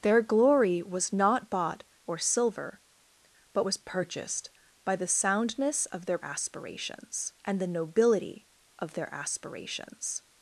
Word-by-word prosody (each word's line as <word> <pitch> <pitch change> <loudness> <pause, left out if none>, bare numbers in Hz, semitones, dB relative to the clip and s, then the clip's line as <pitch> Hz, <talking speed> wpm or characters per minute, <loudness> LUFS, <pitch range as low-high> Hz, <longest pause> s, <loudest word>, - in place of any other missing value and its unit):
Their 220 +2 +7
glory 225 -4 +5
was 185 +2 -2
not 205 +3 +3
bought 175 -5 -2 0.2
or 170 0 -4
silver, 235 +5 +1 0.7
but - - +2
was 195 - 0
purchased 185 - -5 0.3
by 190 0 0
the 180 0 -4
soundness 235 - +3
of 185 -1 -10
their 175 -2 -1
aspirations - - -5
and 200 -1 -2
the 185 - -2
nobility 185 +5 +2 0.3
of - - -8
their - - -6
aspirations. - - -5
195 Hz, 125 wpm, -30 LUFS, 180-230 Hz, 0.7 s, Their